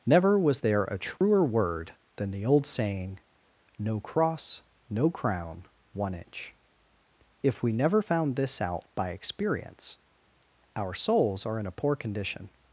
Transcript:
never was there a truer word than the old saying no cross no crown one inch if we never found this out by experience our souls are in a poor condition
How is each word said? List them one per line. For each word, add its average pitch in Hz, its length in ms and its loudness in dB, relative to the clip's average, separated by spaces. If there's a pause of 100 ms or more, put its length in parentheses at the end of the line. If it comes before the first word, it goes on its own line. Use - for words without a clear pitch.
never 185 340 6
was 151 220 2
there 104 240 4
a 101 120 -4
truer 196 480 2
word 87 480 0 (220)
than 101 160 -4
the 98 140 -4
old 139 200 4
saying 95 540 -4 (600)
no 107 200 -2
cross 160 640 -2 (260)
no 123 220 2
crown 87 560 -4 (260)
one 98 220 -4
inch - 400 -14 (880)
if 131 180 0
we 120 100 2
never 156 300 2
found 160 380 0
this 135 240 -2
out 87 240 -4 (100)
by 92 140 -2
experience - 880 -8 (800)
our 95 160 -4
souls 117 520 0
are 110 140 -2
in 101 80 -4
a 92 60 -8
poor 143 240 0
condition 101 520 -6 (240)